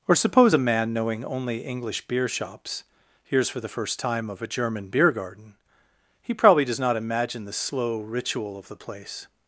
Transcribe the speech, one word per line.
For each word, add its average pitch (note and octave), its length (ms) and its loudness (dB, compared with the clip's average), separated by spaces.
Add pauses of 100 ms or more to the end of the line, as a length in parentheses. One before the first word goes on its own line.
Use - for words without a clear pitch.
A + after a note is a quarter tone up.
Or F3+ 80 6
suppose A3 400 6
a D#3 40 6
man A2+ 360 2
knowing A2+ 300 -2
only B2+ 360 -4
English B2 480 -8
beer B2 200 0
shops - 560 -8 (420)
hears C3 240 2
for B2 120 -6
the G#2 80 -8
first - 300 -6
time A#2 300 -4
of G2 120 -8
a A#2 60 -6
German A2+ 400 -4
beer C#3+ 240 4
garden, G#2 420 -10 (680)
he - 120 -6
probably E3+ 320 6
does A#2+ 140 -2
not B2 180 2
imagine A2+ 480 -2
the G2+ 80 -10
slow A#2+ 480 -2
ritual G#2+ 580 -6
of F#2+ 80 -16
the - 80 -12
place. - 520 -14 (200)